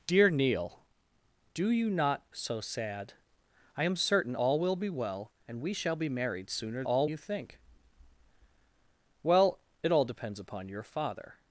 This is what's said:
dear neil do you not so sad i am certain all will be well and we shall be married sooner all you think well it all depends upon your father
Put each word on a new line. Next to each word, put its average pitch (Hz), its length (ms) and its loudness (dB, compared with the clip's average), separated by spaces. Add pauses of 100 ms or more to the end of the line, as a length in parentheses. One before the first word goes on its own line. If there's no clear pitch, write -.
dear 196 220 6
neil 127 500 0 (720)
do 202 180 0
you 226 180 2
not 151 320 2 (120)
so - 280 -6
sad 104 520 -8 (640)
i 147 60 0
am 180 120 2
certain 135 400 2
all 131 280 2
will 185 160 0
be 202 120 -4
well 110 440 -4 (140)
and 117 140 -8
we 180 120 -4
shall 165 240 -2
be 156 120 -2
married 123 420 -4
sooner 117 340 -6
all 131 280 2
you 156 100 -4
think 180 440 -10 (1600)
well 180 380 4 (220)
it 165 100 0
all 151 120 6
depends 110 360 -8
upon 95 280 -10
your 101 140 -8
father - 540 -8 (140)